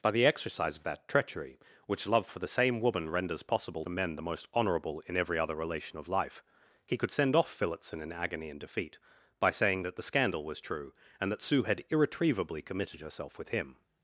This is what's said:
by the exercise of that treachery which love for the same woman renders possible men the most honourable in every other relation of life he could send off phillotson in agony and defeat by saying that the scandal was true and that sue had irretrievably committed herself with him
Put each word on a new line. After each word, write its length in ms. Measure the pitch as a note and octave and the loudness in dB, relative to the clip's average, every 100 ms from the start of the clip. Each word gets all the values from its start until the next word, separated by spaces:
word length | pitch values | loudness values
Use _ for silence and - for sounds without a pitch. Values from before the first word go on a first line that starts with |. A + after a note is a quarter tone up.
by 100 | A2 | 2
the 140 | A2 | 6
exercise 520 | C3 - - - D#2+ D2+ | 4 4 -8 -2 -2 -2
of 60 | |
that 240 | - D2 - | -6 -8 0
treachery 520 | - - - C2+ C2 - - | 0 2 -8 -10 -12 -20 -20
which 220 | - G2+ G2 | -6 -4 2
love 180 | A2+ | 2
for 140 | F#2+ F2+ | 2 -6
the 80 | F2+ | -2
same 320 | - B2+ A#2 | 2 2 4
woman 300 | A#2+ G2 D#2+ | 2 2 0
renders 340 | F2 F2+ D#2+ | 0 0 -4
possible 420 | - A2+ - D#2+ D#2 | -2 -2 -2 -6 -4
men 280 | F2+ F#2 D2+ | -2 -2 -2
the 60 | |
most 260 | E2 E2 - | -4 -6 -2
honourable 500 | A#2 G#2+ E2+ D#2 D2+ - | 0 2 2 0 -6 -2
in 100 | F2+ | 0
every 220 | F2 E2 | 2 0
other 160 | D#2+ | 0
relation 440 | D#2 E2 E2 - D#2+ | -2 -2 -4 -6 -10
of 100 | D2+ | -2
life 340 | F#2+ D#2+ - _ _ _ _ | 0 -2 -8 _ _ _ _
he 120 | _ B2 | _ -2
could 160 | - | 0
send 240 | - C#3 D3 | 2 4 4
off 120 | D#3 | 2
phillotson 520 | - F2+ E2 - E2 | -2 -2 -2 -8 -8
in 100 | D#2+ | -8
agony 400 | E2+ F2 D#2+ D#2+ | -4 -4 -4 -8
and 80 | D2 | -10
defeat 400 | D2+ - D#2+ - _ _ _ _ | -6 -6 -6 -12 _ _ _ _
by 120 | G2 | 2
saying 320 | - G#2 F#2+ | 4 2 4
that 120 | F2+ | -2
the 80 | - | -6
scandal 400 | - C#3 A#2+ E2 | -2 2 2 0
was 160 | D2+ D2+ | -4 -8
true 320 | - D#2+ C#2+ _ - - | -6 -6 -6 _ -20 -4
and 100 | G2 | -2
that 120 | G#2+ | -2
sue 220 | - C#3+ | 2 2
had 200 | A2+ G2 - | 4 0 0
irretrievably 720 | D#3 D3+ - E3+ G#2 E2+ D#2 | 2 2 4 2 2 -2 -4
committed 380 | - F#2+ G2 D#2+ | -6 -4 -4 -6
herself 380 | D#2 - C#2+ - | -10 -8 -10 -10
with 120 | E2 | -4
him 260 | A2 C#2 B1+ _ _ | -4 -4 -12 _ _